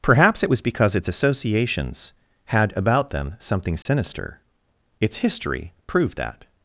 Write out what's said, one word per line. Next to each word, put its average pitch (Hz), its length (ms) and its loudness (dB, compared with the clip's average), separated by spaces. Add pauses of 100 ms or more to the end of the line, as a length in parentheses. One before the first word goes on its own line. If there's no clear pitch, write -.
Perhaps 170 400 4
it - 80 0
was 131 140 2
because 110 340 2
its 92 140 0
associations 117 1040 -2 (340)
had 107 300 2
about 117 340 0
them 71 300 -6
something 90 360 -2
sinister. - 640 -4 (600)
Its - 180 0
history - 540 -4 (140)
proved 160 320 0
that. 58 280 -8 (180)